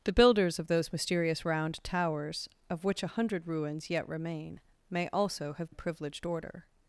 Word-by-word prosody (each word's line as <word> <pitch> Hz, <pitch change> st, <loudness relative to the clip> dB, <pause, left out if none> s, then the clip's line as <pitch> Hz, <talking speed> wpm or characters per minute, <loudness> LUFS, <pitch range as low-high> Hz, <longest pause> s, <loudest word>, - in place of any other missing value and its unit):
The 210 Hz, -, +1 dB
builders 210 Hz, -7 st, +8 dB
of 170 Hz, -, -5 dB
those 165 Hz, -2 st, +2 dB
mysterious 165 Hz, -1 st, +1 dB
round 160 Hz, -1 st, 0 dB
towers, 160 Hz, -5 st, -1 dB, 0.2 s
of 175 Hz, -2 st, -4 dB
which 195 Hz, 0 st, +1 dB
a -, -, 0 dB
hundred 195 Hz, -3 st, -1 dB
ruins 155 Hz, -1 st, -3 dB
yet 165 Hz, -2 st, 0 dB
remain, 160 Hz, -1 st, -6 dB, 0.3 s
may 175 Hz, -2 st, 0 dB
also 175 Hz, -7 st, 0 dB
have 160 Hz, +1 st, -8 dB
a -, -, -30 dB
privileged 155 Hz, -2 st, -6 dB
order. 170 Hz, 0 st, -5 dB
165 Hz, 175 wpm, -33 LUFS, 160-180 Hz, 0.3 s, builders